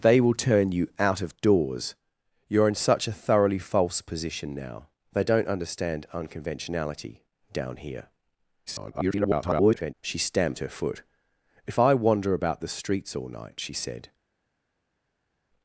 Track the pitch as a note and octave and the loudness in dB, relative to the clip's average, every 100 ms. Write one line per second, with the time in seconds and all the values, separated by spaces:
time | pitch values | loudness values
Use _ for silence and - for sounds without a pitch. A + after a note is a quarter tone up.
0 | A2+ B2 A#2+ A#2 C3 G#2 G2 F2 E2 - | 8 6 6 2 4 4 4 0 -2 0
1 | G2+ F#2 F2 - G#2+ F#2+ C#2 B1 - - | 0 0 -6 0 4 4 4 -4 -10 -14
2 | _ _ _ _ _ G#2 G#2+ G#2 - A#2+ | _ _ _ _ _ 2 2 2 2 2
3 | - G#2 - G#2+ G2+ G2 - G#2 F2 - | 0 -6 2 4 4 0 0 2 2 -2
4 | - E2 D#2+ - D2 C#2 C2 A1+ - _ | -8 -6 -6 -6 -8 -8 -10 -12 -16 _
5 | _ G#2 G2+ A2+ G2 G2 E2 - F2 D#2 | _ -2 2 2 2 -4 -4 -4 -4 -4
6 | D2+ E2+ D#2+ E2 D2+ C#2+ - E2+ D2+ D2 | -6 -8 -8 -8 -8 -8 -6 -4 -4 -6
7 | A1+ A1 _ _ _ - B1+ B1 D2+ B1 | -12 -16 _ _ _ -8 -6 -8 -10 -12
8 | - _ _ _ _ _ - - G1+ - | -14 _ _ _ _ _ -14 -12 -10 -2
9 | F2+ G2 G2+ D2 F2 D#2 G#2 A#2 D#2 - | -2 0 0 0 0 4 4 2 -4 -6
10 | - D#2+ - G2 E2 - C#2 - D2 - | -8 -4 -2 0 0 -2 -8 -4 -6 -6
11 | _ _ _ _ _ _ - A2 B2+ C3+ | _ _ _ _ _ _ -6 2 4 4
12 | A2+ G#2+ G2 F2+ E2+ - D#2+ - - G2 | 4 2 2 0 0 -4 -8 -8 -4 -4
13 | - - B1+ A#1 G#1+ - - C2+ - A#1 | -4 -8 -8 -12 -14 -12 -10 -8 -8 -10
14 | - _ _ _ _ _ _ _ _ _ | -14 _ _ _ _ _ _ _ _ _
15 | _ _ _ _ _ _ | _ _ _ _ _ _